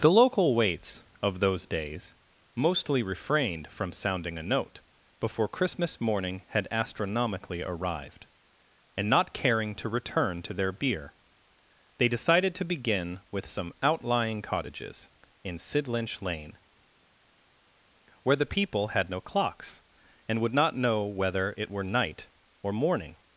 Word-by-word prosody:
The 165 +8 +9
local 235 - +6
waits 105 -8 +1 0.2
of 100 -2 0
those 95 -3 +2
days 75 -2 -5 0.4
mostly 145 -2 +3
refrained 95 - 0
from 100 -3 -5
sounding 85 -3 -2
a - - -8
note - - -1 0.4
before 110 -2 -1
Christmas 180 -2 -1
morning 95 -5 -1
had 105 -3 -1
astronomically 105 -4 -2
arrived, 85 -5 -5 0.7
and 100 +2 -1
not 180 - +5
caring 110 -5 +2
to 110 +1 -5
return 95 -7 0
to - - -6
their 95 -1 0
beer, 95 - -2 0.9
they 120 - +6
decided 170 +10 +4
to 180 -1 -2
begin 100 - -1
with 100 -1 -5
some 85 -1 -1
outlying 120 -7 +2
cottages - - -6 0.3
in 90 -4 -6
Sidlinch 120 - -1
Lane, 80 -5 -6 1.7
where 140 +2 +5
the 145 - +1
people 115 - 0
had 95 -1 +2
no 90 0 -4
clocks, - - -2 0.4
and 110 0 0
would 115 +2 0
not 150 +3 +5
know 115 -5 +2
whether 95 -1 -1
it 105 0 -4
were 100 0 -4
night 95 - -1 0.3
or 100 - -2
morning. 105 - 0
105 Hz, 135 wpm, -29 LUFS, 95-125 Hz, 1.7 s, The